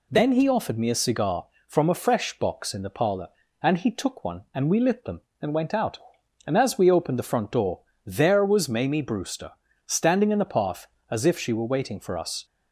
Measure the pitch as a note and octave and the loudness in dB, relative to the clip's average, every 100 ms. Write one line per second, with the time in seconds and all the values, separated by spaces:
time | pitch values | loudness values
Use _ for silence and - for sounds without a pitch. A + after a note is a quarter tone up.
0 | _ C#3 B3 B3+ C4+ B3+ - A2+ A#2 A#2 | _ 2 4 4 4 2 -2 -2 -2 0
1 | - A#2 G2+ F2 - _ _ - D#3 F3+ | -2 0 0 -2 -6 _ _ 0 2 2
2 | - A#3 - - G2+ - - G#2 F#2+ - | 0 0 -2 -2 -4 -2 -8 -8 -10 -2
3 | A2 F#2+ F2 _ _ _ D3+ F3 B3 - | -2 -2 -8 _ _ _ 0 2 0 -2
4 | C4 - F2 F2 - C3 C#3+ G#3+ B3+ A3+ | -6 -6 -10 -10 -10 -4 0 2 0 -2
5 | - E2 _ _ D3+ D#3 D#3+ G#3+ E3+ - | -8 -12 _ _ -4 -4 -2 -4 -4 -8
6 | - _ _ _ - F3 B3+ - F3+ F3 | -20 _ _ _ 0 2 2 4 6 6
7 | - B2 - B2+ G#2 B2 G2 E2+ _ _ | 2 -4 -2 -2 0 0 -2 -4 _ _
8 | - F#2+ D#3+ G3+ G3 G#3 D3+ A2+ C3+ D3+ | -10 0 4 4 4 2 0 -2 0 -2
9 | C3 G#2+ F2 - D2+ _ _ _ - - | -2 -4 -4 -10 -14 _ _ _ -8 0
10 | D#3+ F#3+ G#3 G#3 F#3+ - G2 F2 - _ | 2 4 2 2 0 0 -2 -6 -14 _
11 | _ A2+ D3 E3+ - A2 A#2 C3+ B2+ G2 | _ 0 0 0 -2 -2 -2 -4 -4 -10
12 | - F2 - - - _ _ | -6 -6 -6 -10 -12 _ _